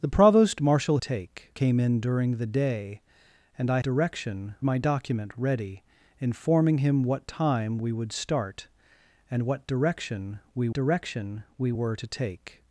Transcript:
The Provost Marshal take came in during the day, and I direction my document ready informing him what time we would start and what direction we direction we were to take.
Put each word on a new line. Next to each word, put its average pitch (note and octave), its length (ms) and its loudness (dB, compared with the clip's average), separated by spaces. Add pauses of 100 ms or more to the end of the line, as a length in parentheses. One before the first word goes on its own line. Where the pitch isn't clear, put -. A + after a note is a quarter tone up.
The D#3 60 -2
Provost G#3 540 6
Marshal D3 360 4
take - 560 -6
came B2+ 260 2
in A#2+ 220 2
during B2 340 0
the A#2 100 -4
day, A2 540 -4 (580)
and B2 120 0
I C3 120 2
direction A#2+ 800 -2
my C3 160 0
document B2+ 580 -2
ready A#2 460 -4 (380)
informing D#3+ 580 2
him C#3 240 2
what B2+ 240 -2
time A2+ 520 -2
we A2+ 140 -4
would A2+ 200 -6
start - 560 -6 (640)
and A#2+ 120 0
what C3 240 -4
direction A#2 720 -2 (160)
we A#2+ 180 0
direction A#2 680 -2 (160)
we B2+ 160 -2
were A2+ 240 -2
to A2 140 -8
take. - 500 -8 (120)